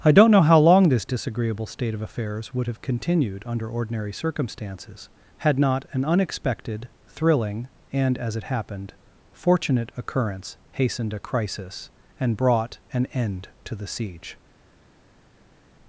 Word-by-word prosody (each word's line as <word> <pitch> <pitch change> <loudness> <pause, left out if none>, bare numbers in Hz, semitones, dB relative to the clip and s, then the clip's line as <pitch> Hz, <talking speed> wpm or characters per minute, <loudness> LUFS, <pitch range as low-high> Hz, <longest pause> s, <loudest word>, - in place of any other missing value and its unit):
I 155 - +8
don't 215 +8 +10
know 200 -2 +9
how 165 0 +8
long 175 +4 +8
this 125 -6 +2
disagreeable 115 -3 -3
state 115 -1 -4
of 110 - -6
affairs 110 +1 -7
would 125 0 -1
have 120 -2 -6
continued 125 - -1
under 115 -2 -4
ordinary 115 -2 -4
circumstances, 115 - -6 0.3
had 145 -3 +2
not 135 -1 +2
an 130 0 -1
unexpected, 130 - -1 0.2
thrilling, 120 -8 0 0.3
and, 130 -2 +1
as 115 -2 -5
it 110 - -6
happened, 100 -6 -6 0.4
fortunate 140 -10 +1
occurrence 110 -6 -4 0.2
hastened 120 -4 -1
a 105 - -5
crisis 100 -5 -5 0.3
and 120 -4 0
brought 120 -2 +1
an 125 0 0
end 100 -7 -4 0.2
to - - -7
the 100 -2 -9
siege. 95 -8 -8
120 Hz, 140 wpm, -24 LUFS, 110-135 Hz, 0.4 s, don't